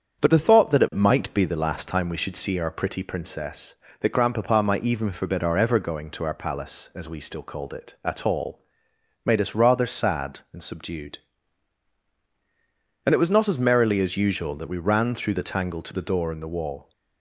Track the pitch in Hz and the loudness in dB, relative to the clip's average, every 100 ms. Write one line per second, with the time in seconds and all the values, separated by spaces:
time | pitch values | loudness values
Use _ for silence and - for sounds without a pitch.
0 | _ _ 147 156 - 220 - 139 117 98 | _ _ 4 4 8 6 8 4 2 4
1 | 101 127 - - 87 80 80 73 - 92 | 4 4 2 0 0 0 -2 -2 -2 -2
2 | 87 85 - 92 - 90 80 - 98 - | -2 -4 -4 -2 -2 -2 -4 -4 -4 -4
3 | 92 90 82 - 73 - - - _ _ | -6 -6 -6 -6 -8 -8 -10 -12 _ _
4 | 110 127 120 113 - 110 104 98 120 117 | 0 2 0 0 2 2 4 0 0 0
5 | 107 90 90 90 85 85 113 117 85 78 | -2 -4 -4 0 0 2 2 0 -2 -6
6 | 78 - 78 73 82 71 69 - - - | -8 -6 -4 -4 -6 -6 -6 -8 -8 -10
7 | 80 80 - 80 - - 71 69 - - | -10 -8 -8 -8 -10 -10 -8 -10 -14 -8
8 | 82 - 110 80 - - _ _ _ _ | -6 -2 -2 -2 -4 -10 _ _ _ _
9 | _ _ - 110 101 107 120 123 120 - | _ _ 0 2 2 4 4 4 2 2
10 | 107 78 69 - _ 85 - 82 - 82 | 0 0 -6 -12 _ -6 -6 -6 -8 -8
11 | 73 - _ _ _ _ _ _ _ _ | -10 -16 _ _ _ _ _ _ _ _
12 | _ _ _ _ _ _ _ _ _ _ | _ _ _ _ _ _ _ _ _ _
13 | - 165 165 208 214 139 123 123 113 101 | 0 2 4 4 2 2 4 4 4 2
14 | 92 98 101 92 80 73 78 87 85 107 | 0 2 0 0 -4 -6 -6 -4 2 2
15 | 120 120 - 92 - 98 90 82 - 92 | 0 -2 -2 -2 -2 -2 -4 -6 -6 -6
16 | 85 92 82 80 80 85 78 69 - _ | -2 -2 -2 -6 -6 -6 -6 -8 -16 _
17 | _ _ | _ _